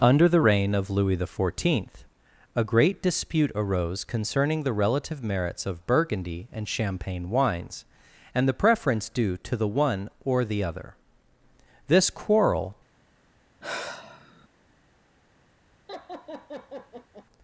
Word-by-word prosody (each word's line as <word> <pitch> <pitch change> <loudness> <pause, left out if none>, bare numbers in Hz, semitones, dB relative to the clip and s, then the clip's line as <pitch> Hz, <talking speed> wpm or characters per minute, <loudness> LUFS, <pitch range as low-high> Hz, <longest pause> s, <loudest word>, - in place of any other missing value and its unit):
Under 140 +8 +7
the 175 -1 +5
reign 100 -6 +4
of 100 0 -1
Louis 100 -1 +1
the 90 0 -3
Fourteenth., - - -2 0.5
a 115 - +2
great 120 - +3
dispute 160 -4 0
arose 95 -3 -2
concerning 140 +7 -1
the 135 -3 -1
relative 130 +7 -1
merits 95 -5 -3
of 85 -3 -7
Burgundy 105 - -1
and 110 -3 -7
Champagne 95 -3 -4
wines, 120 -9 -1 0.5
and 130 +1 +3
the - - +2
preference 130 - +2
due 110 -6 -1
to 125 - -5
the 110 -2 -1
one 115 -5 0
or 125 -2 0
the 105 -2 -2
other. 85 - -9 0.9
This 180 +5 +6
quarrel 215 0 +1
110 Hz, 110 wpm, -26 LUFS, 95-140 Hz, 0.9 s, Under